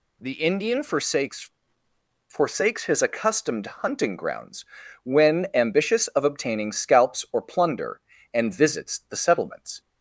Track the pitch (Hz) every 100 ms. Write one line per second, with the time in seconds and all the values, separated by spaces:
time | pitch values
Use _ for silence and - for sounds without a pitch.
0 | _ _ 123 135 156 196 214 247 294 151
1 | - 147 135 - - _ _ _ _ _
2 | _ _ _ - 143 - 202 233 - 147
3 | 131 - 220 - - 113 98 - 208 277
4 | 120 90 82 57 52 - - - - -
5 | 123 139 151 165 180 127 117 135 - 226
6 | - 143 143 139 127 107 107 101 - 127
7 | 123 - - 117 - - 175 110 62 -
8 | _ _ _ 120 117 92 151 78 - -
9 | _ 101 - 170 101 - - - _ _